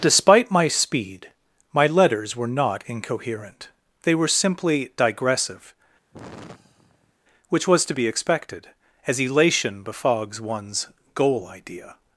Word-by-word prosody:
Despite 195 +8 +7
my 175 -4 +3
speed 105 - -2 0.5
my 145 0 +5
letters 150 - +2
were 120 0 -5
not 135 +4 -2
incoherent. 110 -3 -9 0.3
They 165 -1 +2
were 160 -1 0
simply 170 -6 +1
digressive, 130 +2 -1 1.7
which 165 +1 -1
was 180 -2 +5
to 170 - -5
be 120 -4 -1
expected, 110 - -3 0.4
as 135 -1 -1
elation 130 -6 +2
befogs 110 0 -3
one's 105 -3 -6 0.3
"goal 135 -9 0
idea." 95 0 -17
130 Hz, 115 wpm, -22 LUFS, 110-160 Hz, 1.7 s, Despite